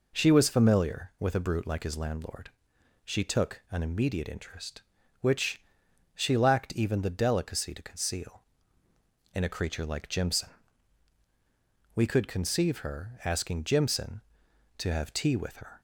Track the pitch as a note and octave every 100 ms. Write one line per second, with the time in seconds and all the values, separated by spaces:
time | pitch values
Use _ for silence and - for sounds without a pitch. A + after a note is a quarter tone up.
0 | _ - D#3 D3+ C3+ B2+ A2+ G#2 E2 -
1 | - _ G2 F#2 F2+ E2+ - D#2+ D#2+ D#2
2 | D#2 D#2 - - - _ _ _ _ _
3 | - - G2 - - - _ F2+ D#2+ F2
4 | C3+ E2+ D2+ D2 - - - - _ _
5 | _ _ B2+ C3+ - - _ _ _ _
6 | _ - - B2 B2+ C3+ - - G#2+ G#2
7 | F#2+ F2+ A#2 G#2+ - - - - - -
8 | - F#2 E2+ - _ _ _ _ _ _
9 | _ _ _ F#2+ F2+ - E2 - D#2 D2
10 | - - F2+ - - - _ _ _ _
11 | _ _ _ _ _ _ _ _ _ -
12 | A#2 C3+ G#2 F#2+ F2 - E3+ C#3+ D2+ C#2+
13 | G2 B2 F2 F2 - E2+ D#2+ C#3+ C#3+ -
14 | - G#2+ _ _ _ _ _ - F2+ D#2+
15 | D2 - D3+ A#2 - - - -